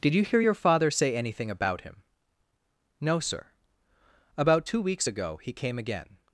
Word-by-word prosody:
'Did 145 +2 +3
you 205 - +5
hear 230 +3 +3
your 220 -2 +4
father 165 -5 +4
say 145 -4 +2
anything 115 -1 -4
about 90 -2 -2
him?' - - -19 1.0
'No, 160 +2 +1
sir. 150 - -4 0.9
About 160 +2 +4
two 230 +7 -2
weeks 190 -2 0
ago 100 -8 -5
he 125 - -9
came 125 -2 -5
again. 105 -3 -7
150 Hz, 170 wpm, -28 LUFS, 115-170 Hz, 1.0 s, you